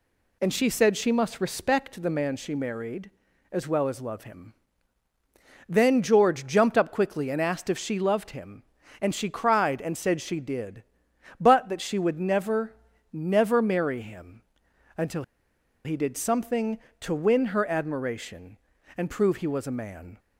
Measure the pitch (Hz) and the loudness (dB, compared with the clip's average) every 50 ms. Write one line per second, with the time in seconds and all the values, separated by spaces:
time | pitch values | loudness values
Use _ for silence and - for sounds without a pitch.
0 | _ _ _ _ _ _ _ _ 190 190 - - 262 233 - - 226 214 196 - | _ _ _ _ _ _ _ _ -2 -2 0 2 0 0 4 4 4 4 4 2
1 | - 233 233 233 233 - - - 185 170 - - - - 262 269 269 - - 185 | 0 0 2 2 0 -2 -2 -6 -6 -6 -6 -6 0 0 0 0 0 -6 -14 -4
2 | 170 175 160 151 147 143 135 127 - - 151 139 135 123 117 113 117 113 123 196 | -4 -2 0 0 0 -2 -2 -4 -6 -6 -4 -4 -2 -4 -4 -6 -6 -8 -8 -10
3 | 185 - _ _ _ _ _ _ _ _ - 180 - 156 156 151 139 135 123 117 | -12 -14 _ _ _ _ _ _ _ _ -6 -6 -2 0 0 0 0 0 -2 -4
4 | 127 117 110 107 - 113 107 90 90 110 _ _ _ _ _ _ _ _ _ _ | -8 -8 -8 -8 -12 -18 -18 -18 -20 -20 _ _ _ _ _ _ _ _ _ _
5 | _ _ _ _ _ _ _ _ _ _ - - - - 175 214 233 254 262 247 | _ _ _ _ _ _ _ _ _ _ -20 -20 -12 0 2 4 4 6 4 4
6 | 175 156 226 208 208 185 160 131 135 131 143 208 226 233 - 226 196 - - - | 4 6 6 8 8 6 2 0 -6 2 4 4 4 6 4 2 2 2 2 0
7 | 202 - - 156 143 131 139 151 160 170 180 - - - 175 - - - 214 190 | 0 0 0 -4 -4 -2 -2 0 0 -2 -2 -4 -2 -4 -4 -4 -2 -4 -4 0
8 | 190 196 202 214 - - - 120 95 98 101 - _ _ _ _ _ - - - | 2 0 0 0 -2 -10 -14 -14 -14 -14 -18 -20 _ _ _ _ _ -20 -8 -2
9 | - 202 - - 214 190 - - - 233 226 214 190 151 135 127 - 165 165 - | -2 -2 -2 -2 -4 -6 -6 0 2 2 4 4 2 0 0 -2 -4 -8 -8 -2
10 | - 190 175 156 - - 180 160 135 135 135 127 107 98 95 117 _ _ _ _ | 0 0 0 0 -2 -6 -6 -6 -4 -4 -6 -6 -6 -8 -12 -18 _ _ _ _
11 | _ _ _ _ _ - - _ 170 233 262 247 247 196 190 175 - - 208 196 | _ _ _ _ _ -20 -12 _ 6 6 6 6 4 -4 -8 -8 -6 -4 -2 0
12 | 175 170 156 156 180 190 196 202 185 214 220 220 226 220 - _ _ _ _ _ | 0 0 0 0 -2 0 0 0 0 0 -2 -2 -2 -6 -12 _ _ _ _ _
13 | _ _ - 156 156 175 196 208 226 202 240 240 226 208 185 180 165 147 131 120 | _ _ -10 -6 -4 2 4 4 4 6 4 2 4 4 2 2 2 0 -2 -4
14 | 110 104 110 92 85 87 95 113 _ _ _ _ _ _ _ _ _ _ _ - | -6 -10 -14 -14 -16 -18 -20 -20 _ _ _ _ _ _ _ _ _ _ _ -4
15 | 165 156 - 165 135 _ _ _ _ _ _ _ _ _ _ _ _ 151 160 139 | -4 -2 -2 -6 -8 _ _ _ _ _ _ _ _ _ _ _ _ -6 -2 -2
16 | 147 139 123 - - - 233 247 233 - 247 233 220 220 220 226 _ _ _ _ | -2 -2 -2 -4 0 0 0 0 0 -2 -2 -2 -2 -2 -4 -6 _ _ _ _
17 | - - 165 151 160 208 233 254 262 214 185 208 208 185 165 160 151 156 151 135 | -6 -4 -4 0 4 4 4 4 2 2 0 -2 0 0 0 -2 -2 -2 -4 -4
18 | 131 127 117 110 - - 98 85 90 90 101 _ _ _ _ _ _ - - - | -4 -4 -6 -6 -10 -14 -16 -16 -18 -20 -20 _ _ _ _ _ _ -14 -6 -6
19 | 175 175 - - 208 196 175 - 180 151 139 139 120 139 127 120 113 104 92 82 | -6 -6 0 2 2 2 2 2 -2 -2 -2 -2 -4 -4 -6 -6 -6 -10 -12 -14
20 | 85 87 95 - _ _ _ | -16 -16 -18 -20 _ _ _